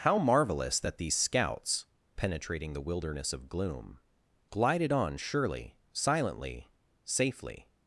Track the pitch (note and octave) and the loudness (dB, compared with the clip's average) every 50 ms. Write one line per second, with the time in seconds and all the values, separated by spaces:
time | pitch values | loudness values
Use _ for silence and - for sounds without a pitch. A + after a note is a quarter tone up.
0 | - - G3+ G#3+ D#3+ B2 A#2+ D3 D3+ G#2+ E2 C#2+ C2 C2+ - - - - - - | 6 4 4 6 6 6 6 6 6 4 0 -2 0 0 0 0 -2 -2 -4 -2
1 | E2+ D#2 - - - - - B2+ A2+ C#2 A1+ - _ - - - - _ _ _ | -2 -2 0 0 0 2 2 2 2 0 -2 -6 _ -4 -4 -4 -4 _ _ _
2 | _ _ _ - - G2 F2 D2+ - - E2+ D2+ D#2 D#2 D2 C#2+ C#2 D#2 F2 F2+ | _ _ _ -2 -2 0 0 -2 -4 -4 -6 -4 -4 -4 -6 -4 -4 -2 -4 -2
3 | E2 D#2 D2+ C#2+ C#2+ - - C2 B1+ C2 - F2 G2 F#2 C#2+ B1 G#1+ G1+ - - | -2 -4 -4 -4 -4 -6 -6 -6 -8 -6 -2 -2 -2 -2 -2 -6 -10 -12 -16 -18
4 | _ _ _ _ _ _ _ _ _ _ - G2+ A#2 B2+ D#3+ F3 E3+ C#3 C#3+ C3+ | _ _ _ _ _ _ _ _ _ _ 0 2 2 4 4 2 2 2 2 2
5 | G#2 D2+ C#2+ C#2 - - - D3 C3+ G2+ C#2 B1+ A1+ A#1 - _ _ _ _ - | 2 0 -2 -6 -6 -2 0 0 0 0 -2 -4 -8 -12 -16 _ _ _ _ -2
6 | - C3+ D3+ E3 C3+ F#2+ B1+ A1 C#2 C2 B1 - - _ _ _ _ _ _ _ | 0 2 2 2 0 -2 -4 -4 -8 -8 -8 -10 -14 _ _ _ _ _ _ _
7 | _ - - - B2+ C3+ - - - B1 A1 - - _ _ _ _ | _ -6 0 2 2 0 0 -4 -10 -12 -12 -12 -18 _ _ _ _